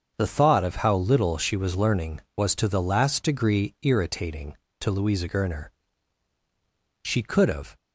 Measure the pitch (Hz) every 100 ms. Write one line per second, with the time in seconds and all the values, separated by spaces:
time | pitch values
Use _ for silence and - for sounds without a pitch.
0 | _ - 107 - 151 120 90 - 113 98
1 | 92 131 90 82 - 101 95 90 107 98
2 | 80 80 _ - 101 - 107 98 90 101
3 | 143 - - 135 113 104 101 _ 139 120
4 | 82 - 85 76 73 - _ _ - 95
5 | 104 98 85 101 95 76 76 _ _ _
6 | _ _ _ _ _ _ _ _ _ _
7 | - 127 104 - 170 73 71 - _